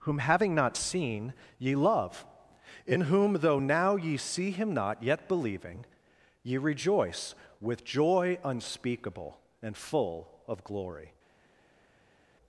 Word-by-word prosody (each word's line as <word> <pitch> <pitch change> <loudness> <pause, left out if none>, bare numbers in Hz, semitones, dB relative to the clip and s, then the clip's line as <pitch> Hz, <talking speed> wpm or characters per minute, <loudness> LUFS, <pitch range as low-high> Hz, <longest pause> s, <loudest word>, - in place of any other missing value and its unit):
Whom 150 -2 -2
having 165 - +4
not 140 -6 +3
seen, 125 - -2 0.2
ye 130 +2 0
love; 140 - +2 0.6
in 180 - +3
whom 195 +5 +4
though 160 -5 +4
now 165 +9 +3
ye 160 -6 -2
see 185 +8 -2
him 210 +1 -2
not, 105 +4 -2
yet 150 +10 0
believing, 120 - -4 0.6
ye 125 +2 -3
rejoice 150 - 0 0.2
with 120 +2 -5
joy 175 +8 +3
unspeakable 120 -2 -6 0.2
and 110 -2 -9
full 80 -1 -4
of - - -8
glory. 95 -4 -10
145 Hz, 120 wpm, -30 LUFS, 120-180 Hz, 0.6 s, having